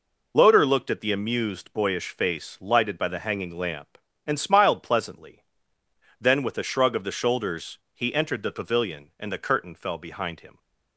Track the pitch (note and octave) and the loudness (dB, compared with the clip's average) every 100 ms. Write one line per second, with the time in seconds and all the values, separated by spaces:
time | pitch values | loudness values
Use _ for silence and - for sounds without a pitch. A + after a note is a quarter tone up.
0 | _ _ _ C3 G3+ A3 C#3 C3+ - A2 | _ _ _ 6 8 8 4 2 0 -4
1 | G#2+ G2+ G#2+ A#2+ A2 F#2 - A2 G2+ F#2 | -2 -2 -2 -2 -2 -4 -8 -2 0 -2
2 | - - F#2 E2 - - F#2+ A#2+ G#2+ E2+ | -6 -4 -2 -2 -10 -14 2 2 2 -2
3 | F2+ F2 G#2+ G#2 F2+ E2+ F2+ D2 D2 _ | -4 -4 -4 -6 -6 -6 -4 -6 -12 _
4 | _ _ - D3 - G3 G3 G#2+ - A#2 | _ _ -6 -6 2 6 6 2 0 0
5 | - - D#2 - _ _ _ _ _ _ | 0 -16 -20 -20 _ _ _ _ _ _
6 | _ _ A#2+ C#3 B2 - - - B2+ A2+ | _ _ 2 2 0 -4 -4 2 2 2
7 | F#2+ - A#2+ B2 G2+ E2 - - _ _ | -6 -2 0 0 -2 -6 -10 -16 _ _
8 | A#2+ C#3+ D#3 A#2+ G2+ G#2 F#2 A#2 G#2+ D2+ | -2 -2 -2 -4 -4 -6 -2 0 0 -6
9 | C#2+ _ G#2 F#2+ - C3+ F2+ D#2+ F#2+ E2+ | -16 _ -8 -8 -2 -2 -2 -10 -8 -8
10 | E2 - F2+ E2 D2+ _ _ _ _ | -10 -8 -8 -8 -18 _ _ _ _